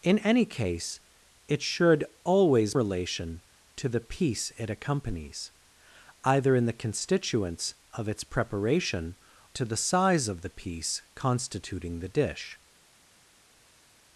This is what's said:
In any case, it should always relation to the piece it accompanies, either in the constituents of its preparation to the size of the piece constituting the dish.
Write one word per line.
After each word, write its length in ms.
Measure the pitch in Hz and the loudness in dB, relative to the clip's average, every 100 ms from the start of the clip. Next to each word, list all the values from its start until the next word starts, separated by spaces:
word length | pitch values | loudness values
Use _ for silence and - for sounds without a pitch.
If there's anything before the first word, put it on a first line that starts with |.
In 140 | 170 208 | 4 4
any 260 | 202 247 | 4 2
case, 540 | 214 - 95 85 - - _ _ _ _ - | 2 0 -2 -2 -6 -12 _ _ _ _ -4
it 140 | 147 | -4
should 440 | - - 170 151 156 _ | -2 4 6 6 2 _
always 500 | - 190 185 123 107 135 | 2 6 8 6 4 2
relation 680 | 107 90 90 - 82 85 _ _ _ - | 0 0 -2 -6 -8 -10 _ _ _ -6
to 120 | 139 | -2
the 120 | 117 | -4
piece 520 | - - 170 101 - - | -6 -2 -2 -2 -6 -8
it 140 | 110 | -8
accompanies, 800 | 104 - 143 120 85 73 - - _ _ _ - - - _ | -6 -4 -4 -4 -8 -10 -14 -16 _ _ _ -20 -20 -20 _
either 300 | 131 139 131 | 2 4 4
in 120 | 127 117 | 4 2
the 60 | |
constituents 1000 | 113 113 - - 190 - 117 90 85 - - _ | -2 -6 -6 -2 -2 0 -2 -2 -4 -8 -10 _
of 140 | - 104 | -8 -6
its 160 | 104 | -6
preparation 920 | - - 110 101 107 170 - 92 82 92 _ - _ | -4 -4 -2 -2 2 0 0 -4 -6 -10 _ -20 _
to 100 | - | -6
the 120 | 117 110 | -4 -2
size 520 | - 185 190 175 117 | 0 2 4 4 0
of 140 | 90 | -6
the 80 | - | -8
piece 520 | - 98 82 - - _ | -10 -8 -6 -6 -8 _
constituting 840 | - 131 123 - 98 - 92 85 85 | -4 0 0 -2 -10 -8 -8 -8 -8
the 80 | 90 | -4
dish. 520 | 151 113 76 - - _ _ _ _ _ _ _ _ _ _ _ _ _ _ _ | 0 0 -4 -12 -16 _ _ _ _ _ _ _ _ _ _ _ _ _ _ _